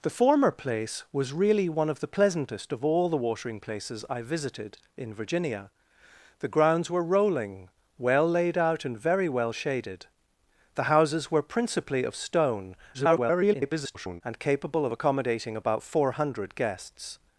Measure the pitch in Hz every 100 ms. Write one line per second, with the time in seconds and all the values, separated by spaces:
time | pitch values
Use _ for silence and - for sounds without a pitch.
0 | 156 - 247 294 240 - 135 110 110 -
1 | - 139 131 151 202 214 180 156 156 143
2 | 147 - 202 170 131 104 - 123 147 165
3 | 180 156 117 110 123 110 - 107 - 110
4 | - 123 117 160 143 - 107 - _ -
5 | 120 104 107 170 165 104 98 _ _ _
6 | - - - _ 202 156 156 165 170 175
7 | 170 196 208 151 104 95 92 _ _ _
8 | 123 135 165 170 175 175 165 160 135 113
9 | 160 190 180 127 117 113 151 131 107 92
10 | - _ _ _ _ _ _ - 131 156
11 | 156 156 139 156 - 233 233 - - 135
12 | - - - 170 147 107 95 - - 127
13 | 151 165 120 180 202 151 143 160 139 -
14 | 95 87 120 110 143 139 - 160 135 117
15 | 151 135 123 113 120 110 113 110 - 160
16 | 139 117 147 120 95 - 117 92 - -
17 | - - _